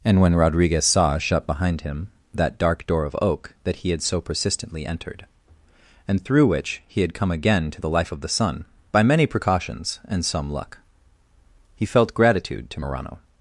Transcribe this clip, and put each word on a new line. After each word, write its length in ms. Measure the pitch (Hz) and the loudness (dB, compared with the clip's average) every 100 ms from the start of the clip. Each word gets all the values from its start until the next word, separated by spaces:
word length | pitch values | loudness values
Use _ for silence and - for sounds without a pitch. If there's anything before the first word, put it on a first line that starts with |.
And 160 | 110 95 | 4 6
when 160 | 90 | 6
Rodriguez 500 | 85 82 82 87 80 | 6 4 4 2 2
saw 320 | - 98 80 76 | 2 2 2 2
shut 280 | - 85 | 0 -2
behind 360 | - 73 90 80 | -2 -2 -2 -2
him 280 | - 73 98 _ _ | -6 -8 -10 _ _
that 240 | - 80 - | -2 -2 0
dark 300 | 85 82 - | 0 0 -2
door 180 | 82 | -2
of 100 | 73 - | -2 -2
oak 320 | 101 73 - _ | 0 -2 -6 _
that 140 | 95 - | -6 -4
he 120 | 90 | -4
had 100 | 82 | -4
so 200 | - 90 | -2 -4
persistently 640 | - 80 101 - - 80 | -4 -4 -4 -4 -8 -10
entered, 400 | 76 82 - - - _ _ _ _ _ _ _ - | -8 -8 -10 -16 -20 _ _ _ _ _ _ _ -2
and 180 | 98 | -2
through 240 | - 143 135 | 2 4 4
which 360 | 76 - - _ | 2 -4 -12 _
he 140 | 113 | -2
had 140 | 87 | -2
come 160 | - 95 | 0 -2
again 400 | 82 107 101 78 | 0 2 2 0
to 100 | - | -4
the 80 | 80 | -2
life 220 | 82 85 | -2 -2
of 100 | 78 | -6
the 80 | - | -6
sun 360 | - 107 87 - _ _ | -2 -2 -2 -12 _ _
by 120 | 104 | 2
many 240 | 113 156 147 | 4 4 2
precautions 720 | 110 - 90 - 58 90 - - | 0 0 0 -2 -10 -10 -12 -6
and 180 | 95 | -4
some 260 | 82 82 71 | -2 -4 -4
luck, 280 | 71 - - _ _ _ _ _ _ _ _ _ | -8 -10 -20 _ _ _ _ _ _ _ _ _
he 100 | _ | _
felt 300 | 107 127 113 | 0 2 2
gratitude 560 | - 117 95 - 55 62 | 4 4 4 -2 -12 -10
to 100 | - | -8
Morano. 420 | 69 67 - - _ _ | -6 -6 -10 -14 _ _